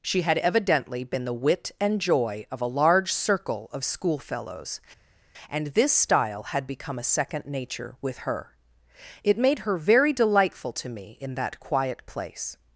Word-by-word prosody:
She 185 -2 0
had 160 -1 +3
evidently 155 - +2
been 130 0 -5
the 120 - -3
wit 140 +9 0
and 205 0 +1
joy 115 - +1
of 130 - -8
a 120 0 -3
large 170 +7 +5
circle 145 - -1
of 135 -2 -4
schoolfellows, 160 -6 -4 0.7
and 150 0 -4
this 230 - +4
style 105 -2 +3
had 140 -1 -3
become 135 0 -8
a 120 - -8
second 150 +1 0
nature 130 -3 -7
with 130 -2 -5
her. - - -6 0.7
It 205 +1 +3
made 265 +4 +3
her 200 -4 -1
very 245 - +6
delightful 210 -7 +2
to - - -5
me 110 -2 -12
in 135 -2 -8
that 130 - -4
quiet 135 -3 -2
place. - - -7
145 Hz, 165 wpm, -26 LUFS, 125-190 Hz, 0.7 s, very